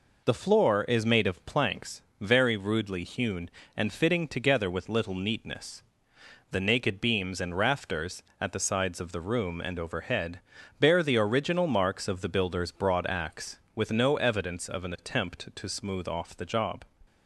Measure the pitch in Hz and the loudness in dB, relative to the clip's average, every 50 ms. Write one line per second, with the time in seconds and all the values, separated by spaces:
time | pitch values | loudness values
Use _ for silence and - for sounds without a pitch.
0 | _ _ _ _ _ - 120 - - 190 208 220 190 123 104 101 104 - 120 117 | _ _ _ _ _ -2 -2 0 2 4 4 6 6 6 4 4 2 2 0 2
1 | 110 113 117 113 98 98 90 - _ - - 151 139 98 - - - - - - | 4 4 4 6 4 4 0 -2 _ -2 0 2 2 2 -2 -4 -10 -14 -14 -16
2 | _ _ _ _ 104 95 120 131 131 120 113 101 95 101 110 113 104 98 95 90 | _ _ _ _ 2 4 6 6 6 4 2 0 0 0 0 0 0 -2 -6 -6
3 | 87 - - - 123 113 98 87 87 85 _ - - - _ - 107 104 - - | -6 -6 -4 -2 -2 -2 -2 -4 -6 -10 _ -20 -20 -12 _ -2 -2 -2 0 2
4 | 160 165 175 170 165 143 - 123 117 139 139 120 104 92 87 92 - - 107 113 | 2 2 2 0 -2 -4 -6 0 2 4 4 4 2 0 -2 -2 -4 0 -2 -2
5 | 107 98 92 92 95 104 113 - - - - - - - - - _ _ _ _ | 0 0 -4 -2 -2 -2 -2 -4 -6 -10 -10 -10 -10 -14 -16 -16 _ _ _ _
6 | _ _ _ - - - - - _ _ - 95 95 104 117 127 - 117 98 95 | _ _ _ -20 -20 -20 -20 -20 _ _ -2 0 2 4 2 4 2 -2 -2 0
7 | - 117 117 104 92 92 92 85 92 87 87 92 104 127 143 - - - 92 78 | 0 0 0 0 -2 -4 -4 -4 -4 -2 0 2 2 2 2 0 -4 -4 -4 -4
8 | 80 90 - - _ _ _ _ 98 98 - 98 - - 104 95 95 95 87 - | -4 -6 -8 -12 _ _ _ _ -6 -4 -2 -4 -2 0 0 0 0 -2 -2 -6
9 | 92 87 - 87 80 95 117 123 101 87 85 85 - 90 90 85 85 82 - 82 | -10 -8 -6 -8 -4 -2 -2 -2 -2 -2 -4 -6 -6 -6 -6 -6 -6 -6 -6 -8
10 | - - 127 110 85 85 85 - _ _ - - - - _ _ 143 147 175 180 | -4 -2 -2 -2 -2 -4 -8 -12 _ _ -20 -20 -20 -20 _ _ 4 6 6 4
11 | 165 143 127 113 107 104 117 139 143 - 175 175 180 165 120 101 92 95 98 - | 4 2 2 2 4 4 2 0 0 0 0 0 2 2 4 4 4 2 0 -2
12 | - - 95 90 95 90 90 98 92 90 87 90 87 85 - _ 98 95 90 90 | -4 -4 -4 -4 -4 -2 0 0 0 2 0 -2 -2 -4 -4 _ 2 2 2 2
13 | 87 - 92 90 80 78 - - - - - _ _ _ _ 113 107 - 113 110 | 0 0 -2 -2 -4 -6 -8 -10 -12 -12 -14 _ _ _ _ -4 -2 0 2 2
14 | 123 139 147 - - 123 107 104 87 90 87 87 - - - 92 90 90 87 - | 2 2 2 4 2 2 2 2 -2 -4 -6 -6 -8 -8 -6 -6 -6 -6 -8 -8
15 | _ - - - 98 87 - - - - - - - 95 - - - 101 95 92 | _ -4 -2 -2 -2 -2 -6 -12 -16 -16 -14 -12 -10 -8 -8 -6 -4 -4 -4 -4
16 | 85 87 82 85 - - - - 92 87 - 113 107 92 - - - _ _ _ | -4 -4 -4 -6 -6 -8 -10 -12 -8 -4 -2 -2 -2 -2 -6 -10 -14 _ _ _
17 | - _ _ _ _ | -20 _ _ _ _